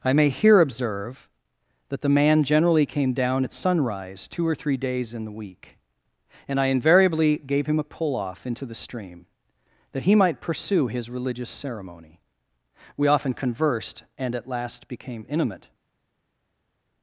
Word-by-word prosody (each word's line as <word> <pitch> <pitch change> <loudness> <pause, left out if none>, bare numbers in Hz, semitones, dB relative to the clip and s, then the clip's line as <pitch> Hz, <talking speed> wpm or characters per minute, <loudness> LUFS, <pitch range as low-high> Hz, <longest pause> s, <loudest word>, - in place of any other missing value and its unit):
I 130 - +2
may 150 0 +5
here 215 +9 +7
observe, 120 - -2 0.6
that - - -6
the 140 - 0
man 150 +2 +5
generally 155 +2 +4
came 135 -2 -1
down 130 +1 0
at 130 - -3
sunrise 105 - -2
two 170 -1 -3
or 160 - +1
three 140 -1 -2
days 125 -3 -4
in 115 -2 -7
the 110 - -9
week, 105 -4 -14 0.7
and 135 0 -1
I 135 - +3
invariably 160 +3 +5
gave 140 0 -2
him 155 0 +1
a - - -1
pull 150 -1 -4
off 95 -3 -7
into 125 +2 -5
the 115 -3 -11
stream, 95 -7 -9 0.7
that 135 - -5
he 195 - +5
might 185 -10 +4
pursue 165 -2 0
his 120 0 -6
religious 125 -1 -5
ceremony. 90 - -10 0.8
We 145 - +1
often 145 -2 +2
conversed, 125 0 -2
and 125 -2 -4
at 120 0 -7
last 120 -2 -6
became 120 -3 -10
intimate. 135 - -3
130 Hz, 160 wpm, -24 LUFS, 120-150 Hz, 0.8 s, here